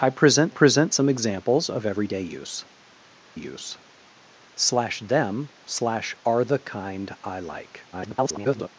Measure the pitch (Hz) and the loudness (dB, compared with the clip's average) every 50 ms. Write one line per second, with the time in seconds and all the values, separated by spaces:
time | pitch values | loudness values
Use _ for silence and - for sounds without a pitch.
0 | 135 131 131 - 160 147 127 143 156 - - - 156 139 123 139 156 - - - | 2 2 4 6 6 6 6 6 2 2 4 6 6 8 8 6 2 2 2 2
1 | 139 143 135 123 113 113 98 92 - 117 123 156 165 - 95 123 107 107 98 101 | 2 2 2 2 0 -2 -2 0 2 2 2 2 2 -2 -4 -4 -4 -2 -2 -2
2 | 104 95 101 95 95 85 76 67 69 - - - - - - - - - - - | -2 -2 -4 -6 -6 -6 -8 -12 -12 -12 -12 -12 -14 -16 -20 -20 -20 -20 -20 -20
3 | - - - - - - - 80 73 65 65 64 - - - - - - - - | -20 -20 -20 -20 -20 -18 -16 -14 -12 -12 -12 -12 -12 -14 -14 -16 -18 -20 -20 -20
4 | - - - - - - - - - - - - - - 127 123 117 107 - - | -20 -20 -20 -20 -20 -20 -20 -20 -20 -18 -6 -2 -2 2 2 2 0 0 -4 -8
5 | 110 98 123 151 135 98 98 123 147 139 - - - - - - 123 117 113 110 | -2 0 2 2 2 0 -2 -4 -6 -8 -12 -20 -12 -10 -6 -2 -2 0 0 -2
6 | - - - - - 117 117 120 123 113 143 131 - - - 104 95 98 95 98 | -4 -6 -10 -4 0 2 2 2 2 2 0 -2 -2 -8 -10 -8 -8 -6 -6 -8
7 | 98 92 92 - - 104 92 92 90 80 73 73 73 - - - - - - 90 | -8 -8 -10 -12 -10 -10 -8 -8 -10 -10 -12 -12 -14 -16 -20 -20 -20 -12 -10 -10
8 | 95 107 107 - 131 - - - 104 127 139 - - - - | -8 -6 -2 -2 -2 -2 -2 -4 -2 -2 -2 -2 -6 -10 -10